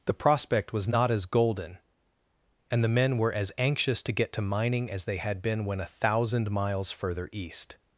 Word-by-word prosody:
The - - +1
prospect 145 -5 +2
was 105 -3 -1
not 120 +1 +3
as 105 -5 0
golden, 105 -3 0 0.9
and 120 -1 +2
the - - +3
men 125 +3 +3
were 115 0 +1
as 100 -2 0
anxious 130 -1 +3
to 120 - -3
get 115 +1 0
to - - -2
mining 115 +5 -1
as 95 -2 -4
they 100 - -3
had 95 +1 -4
been 110 0 -2
when 100 -1 -3
a - - -5
thousand 110 +1 +1
miles 100 -2 0
further 90 -1 -5
east. 95 -6 -5
110 Hz, 195 wpm, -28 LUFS, 100-120 Hz, 0.9 s, not